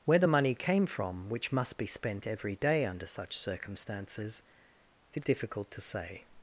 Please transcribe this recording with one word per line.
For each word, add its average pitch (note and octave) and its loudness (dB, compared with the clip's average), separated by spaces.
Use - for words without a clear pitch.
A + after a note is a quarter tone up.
Where D#3 6
the F3+ 8
money C#3+ 6
came F#3+ 2
from, F#2 -4
which A2+ -4
must C3 0
be A2 -2
spent G2+ -4
every G#2 -4
day D3 2
under F#2 -4
such - -8
circumstances, G2+ -6
it - -4
difficult - 0
to - -10
say. F2 -6